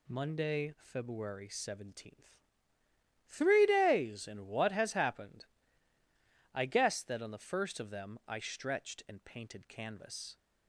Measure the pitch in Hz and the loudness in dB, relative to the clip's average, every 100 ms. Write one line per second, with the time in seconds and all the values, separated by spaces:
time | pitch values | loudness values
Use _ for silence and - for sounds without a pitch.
0 | - 127 143 156 151 151 147 151 - 131 | -8 -6 -4 -2 0 0 -2 -8 -8 -6
1 | 117 113 104 98 101 - - 101 101 92 | -4 -4 -4 -6 -10 -8 -6 -8 -10 -14
2 | - _ - _ _ _ _ _ _ _ | -20 _ -20 _ _ _ _ _ _ _
3 | _ _ _ - 320 415 415 403 381 226 | _ _ _ 2 6 8 8 8 6 6
4 | 117 104 - 104 98 110 196 190 220 196 | 2 -6 -10 -10 -4 2 2 2 0 2
5 | 139 - 101 - - _ _ _ _ _ | 0 -2 -16 -18 -20 _ _ _ _ _
6 | _ _ _ _ _ 135 131 233 247 - | _ _ _ _ _ -2 2 6 4 2
7 | - 117 113 107 - 185 196 - 107 101 | -4 -6 -4 -10 -6 -4 -2 -4 -8 -8
8 | 98 113 - 110 - - 131 135 - - | -10 -12 -8 -6 -6 -6 -4 -4 -6 -14
9 | - 101 - 123 113 101 - - 110 107 | -14 -16 -14 -12 -12 -14 -14 -10 -10 -10
10 | - - - - _ _ | -12 -12 -12 -16 _ _